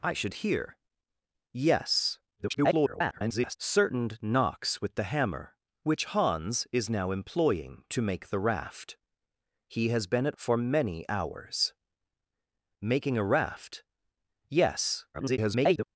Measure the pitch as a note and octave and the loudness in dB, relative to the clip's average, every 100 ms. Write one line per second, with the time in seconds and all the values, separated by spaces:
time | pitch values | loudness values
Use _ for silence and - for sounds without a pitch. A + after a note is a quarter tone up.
0 | - - G#2 - G#3+ A2 - - _ _ | -2 -2 -4 -2 0 0 -2 -14 _ _
1 | _ _ _ _ _ B2 D3+ C#3 - - | _ _ _ _ _ 0 2 2 2 0
2 | - - _ _ - - C#3+ D#3+ C#3+ - | 0 -6 _ _ -4 2 4 6 2 2
3 | - - G#2+ G#2+ A#2+ - - G3+ G3+ B2 | -2 0 -4 0 -2 -4 0 2 2 2
4 | A#2 A2 G#2+ B2+ G2+ - - - G2+ - | -2 -4 0 2 2 -2 -8 -4 -4 -4
5 | G2 D3 A#2+ C#2+ - _ _ _ D3+ D#3 | -2 0 0 -2 -10 _ _ _ -2 0
6 | - G#3 D#3 E2 E2+ A#2+ - B2 G#2 G#2+ | 0 2 2 2 -2 -6 -2 -2 0 -2
7 | F#2 F#2+ F#2+ E3+ D#3 F2+ C2+ C2+ _ - | 0 -2 -4 2 2 2 -4 -16 _ -2
8 | G#2+ F2+ - G2+ G#2+ F#2+ - - - - | -2 -2 -4 0 0 0 -6 -14 -18 -20
9 | _ _ _ _ _ _ _ A2+ A2+ A#2 | _ _ _ _ _ _ _ -2 0 0
10 | F#2+ B2 C#3+ - - A#2 A#2+ D3+ A#2 E2 | 0 0 0 -2 0 0 2 0 0 -4
11 | - G2+ E2 - - - - _ _ _ | -4 -2 -2 -6 -12 -4 -4 _ _ _
12 | _ _ _ _ _ _ _ _ G#2 C#3 | _ _ _ _ _ _ _ _ -2 0
13 | E3+ D#3+ G2+ C#3+ - - - - _ _ | 2 0 2 2 2 -6 -16 -18 _ _
14 | _ _ _ _ _ D3 C3+ - - - | _ _ _ _ _ 4 4 2 -4 -4
15 | - D2 B2+ B2 G#2+ A2 C#3+ E3 - | -8 -6 -2 0 2 2 2 2 -2